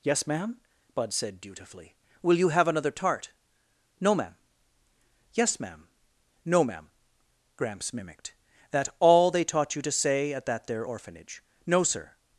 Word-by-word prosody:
"Yes, 145 -2 +1
ma'am," 200 +11 -4 0.4
Bud 110 -4 -3
said 95 -1 -3
dutifully. 95 0 -18 0.3
"Will 175 0 +6
you 185 +1 +3
have 170 +1 +4
another 155 -3 +1
tart?" 185 +5 -3 0.7
"No, 205 +2 +4
ma'am." - - -5 1.0
"Yes, 235 0 +2
ma'am. - - -13 0.5
No, 175 -1 +4
ma'am," 80 - -8 0.7
Gramps - - -5
mimicked. - - -12 0.4
"That 140 -2 0
all 170 +1 +8
they 180 -2 +1
taught 150 -2 -1
you 145 - -7
to 150 - -3
say 140 0 +1
at 130 -1 -9
that 115 - -4
there 115 -2 -5
orphanage?" 115 -5 -12 0.2
"No, 175 +1 +4
sir." - - -1
155 Hz, 150 wpm, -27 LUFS, 135-175 Hz, 1.0 s, all